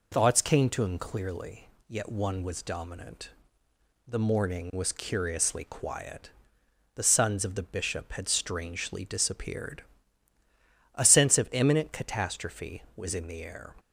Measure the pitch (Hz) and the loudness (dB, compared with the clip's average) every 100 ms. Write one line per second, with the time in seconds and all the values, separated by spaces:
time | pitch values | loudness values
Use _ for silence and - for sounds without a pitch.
0 | _ 131 110 - - 147 131 - 101 90 | _ 4 6 6 4 4 6 2 0 -2
1 | - 110 95 87 - - - _ _ 110 | -6 -6 -4 -6 -10 -14 -20 _ _ -8
2 | - 107 101 95 90 87 - 87 85 87 | -6 -2 0 0 -4 -6 -6 -6 -6 -10
3 | - - - _ _ _ _ _ _ _ | -14 -14 -16 _ _ _ _ _ _ _
4 | - 117 110 110 95 90 85 92 87 - | -6 0 4 4 2 -2 -4 -2 -2 -4
5 | - 107 87 82 - 82 - - 78 - | -4 -2 0 0 0 0 -10 -8 -6 -6
6 | - - - _ _ _ _ _ _ - | -10 -14 -18 _ _ _ _ _ _ -2
7 | - - 113 101 101 98 90 98 - 82 | 4 6 4 2 -2 -4 -4 -4 -4 -4
8 | - - 98 - - 87 85 87 - 98 | -8 -8 -2 -2 0 -6 -6 -8 -6 -8
9 | 95 95 - - - - - - - _ | -6 -2 -2 -2 -6 -6 -8 -12 -18 _
10 | _ _ _ _ _ _ _ _ _ - | _ _ _ _ _ _ _ _ _ 2
11 | 131 151 143 - 117 127 135 151 156 - | 8 8 8 4 2 2 4 4 0 -8
12 | - 110 90 - 90 - 82 87 - - | -6 -4 -4 -4 -10 -10 -12 -12 -16 -10
13 | - 90 82 82 82 - - - _ | -6 -4 -6 -10 -10 -12 -16 -18 _